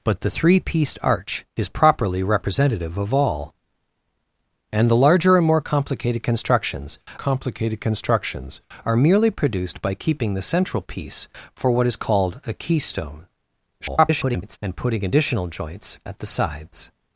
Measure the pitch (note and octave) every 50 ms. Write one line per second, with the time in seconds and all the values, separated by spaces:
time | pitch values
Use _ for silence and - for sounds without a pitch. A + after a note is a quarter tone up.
0 | _ A2+ G2+ - - G#2 - - - E3 F#3 F#3 - - - D#3+ D3+ - - -
1 | - C#3 A2+ F#2+ - - - - - _ _ - G#2 - - - D#3 D#3 - -
2 | A2+ F#2+ F2+ F#2 F#2+ G2 G#2+ G2+ - G#2 F2+ - C#3 C#3+ A#2 F2 E2+ D#2+ E2+ G2+
3 | G2+ G2+ B2 C#3 C#3+ A#2 D#2+ D2 D2 - _ _ _ _ _ _ _ _ _ _
4 | _ _ _ _ _ _ _ _ _ _ _ _ _ _ - G#2+ A#2 A#2 A#2 A#2+
5 | C#3 C#3+ F3 F3+ F3 F#3 F#3 F3+ E3+ D#3+ D#3+ D#3+ - - - C#3+ C#3 - C3+ -
6 | - A#2+ A#2 A2+ - - A#2 A2 - - C3 A#2 - - - D#2 C#2+ C#2 - _
7 | _ - - - - C3+ C3+ C3 - B2+ - - A2+ A2+ A2 - - A2+ G#2+ -
8 | - - A#2 G#2+ - - - D2 C2+ C2 - - _ _ - - - - A#2 A#2
9 | C3+ D#3+ F#3+ G#3+ A3 A3+ G#3+ - - C3 G2+ F#2 F#2 F2+ - - - G2 G2 _
10 | - D#3+ D3+ - - G#2 G2 G2 F#2 - - F3 F#3+ - - G#2 - - - -
11 | D#2 - - - - _ - - - - _ - - B2+ A#2+ A#2+ B2 B2 A#2 -
12 | - - A2 G2 F#2+ F#2 F2+ - _ A#2 A2 _ - - E3+ D#3 - - - G2
13 | D#2+ D2+ C#2+ C#2+ E2 _ _ _ _ _ _ _ _ _ _ _ - - - -
14 | B2+ - D#3+ - - C3 A#2+ F2+ - - - - - F#2+ F2+ - - B2 A#2 G#2
15 | G2 F#2 G#2 D3+ D3+ - B2+ G2+ F2+ E2+ - - E2+ D#2 E2+ G#2 - - - -
16 | _ - G2+ _ - - - - A2+ E2 D2+ D2+ E2 - - - - - _ _
17 | _ _ _